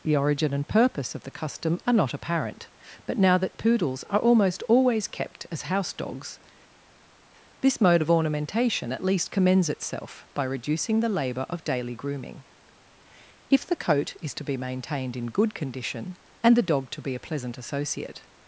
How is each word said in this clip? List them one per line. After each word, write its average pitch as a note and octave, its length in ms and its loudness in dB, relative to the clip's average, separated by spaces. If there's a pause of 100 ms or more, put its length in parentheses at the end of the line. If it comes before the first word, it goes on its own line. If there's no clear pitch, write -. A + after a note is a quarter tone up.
The D3+ 140 2
origin C#3+ 360 0
and C#3+ 140 -2
purpose - 460 2
of - 100 -10
the - 80 -10
custom - 540 -4
are B3 80 2
not E3 200 4
apparent, C#3+ 560 -6 (360)
but - 140 -2
now F#3 180 6
that F3+ 220 -4
Poodles G3 500 0
are G#3 100 2
almost G#3+ 440 4
always A#3+ 440 2
kept - 440 -8
as D#3 120 -6
house F#3 300 -2
dogs, - 460 -10 (1200)
this C4 200 2
mode F3 200 6
of D#3 100 2
ornamentation D#3 840 0
at - 100 -6
least F#3+ 280 0
commends F#3 380 4
itself - 680 -8
by C#3+ 80 -2
reducing D3 560 -2
the A3+ 100 0
labour C3 400 -2
of F3 160 -6
daily B2 300 -2
grooming C3+ 480 -8 (1040)
if - 160 2
the E4+ 100 -2
coat D3+ 460 0
is D#3 140 -8
to - 80 -10
be C3+ 140 -4
maintained B2+ 600 -4
in A#2+ 80 -4
good G#3+ 300 0
condition C3 600 -6 (280)
and A#3 120 8
the A#3 80 4
dog C#3 280 0
to - 100 -10
be C3 140 -4
a B2 40 -6
pleasant B2 380 -6
associate. - 640 -6 (260)